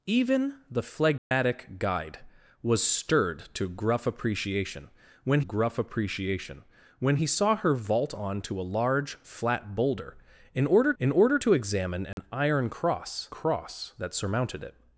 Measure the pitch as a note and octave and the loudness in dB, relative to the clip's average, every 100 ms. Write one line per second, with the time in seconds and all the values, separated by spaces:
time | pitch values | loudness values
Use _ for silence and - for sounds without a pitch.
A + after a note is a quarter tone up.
0 | - A#3+ B3 C4 C4+ C#4 _ A#2+ - - | 2 2 4 2 0 -6 _ -6 -6 2
1 | D#3 C#3+ _ C3 B2 A#2+ - F#2+ G2+ F2 | 2 2 _ 2 2 0 -10 -4 -2 -2
2 | D#2 - - - - _ A#2 A2+ - - | -4 -12 -18 -20 -20 _ 0 2 2 -2
3 | - D#3 F#2 D#2+ - - F#2+ F2+ A2 A#2 | 2 2 2 -2 -10 -6 -6 -2 0 2
4 | B2+ - A#2+ G#2 G2+ G2 F#2+ - C#2+ - | 0 -2 -2 -2 -2 -2 -4 -8 -16 -20
5 | - - B2+ C#3+ C#3 G#2 A2+ - - - | -20 -8 0 0 2 0 0 0 -4 -2
6 | G#2 - F#2+ F#2 - C#2 - - - _ | -2 -2 -2 -4 -6 -16 -18 -20 -20 _
7 | C3 C#3+ D#3+ - G#3 A3 F3+ C3 G#2 A2 | 0 2 0 2 2 2 2 0 2 0
8 | C3+ G#2 G2+ G2 - G2 F#2 G#2 A#2+ C#3 | 0 -4 -4 -4 -4 -6 -2 0 2 0
9 | C#3+ - - - A#2 A#2+ G#2 G2 C3+ G#2 | -2 -12 -18 -4 -2 -2 -4 -2 0 -2
10 | D2+ - - - - B2+ C#3 F#3+ C4+ C4+ | -8 -16 -20 -20 -8 -2 4 6 4 2
11 | C3+ C#3+ A#3 C#4+ A#3+ D#3 G2+ G2 F#2 F2+ | 2 6 6 6 4 4 2 -2 -2 -4
12 | F2+ G2 - B2 D3 D3 A#2+ - E3+ D3 | -6 -10 -10 -2 2 2 0 0 0 0
13 | - - - - D#3+ A#2 - - - - | -6 -10 -12 -4 0 0 -4 -14 -14 -8
14 | F2+ - G2 A#2 B2+ F2+ - - _ | -6 -4 -2 0 -2 -6 -12 -16 _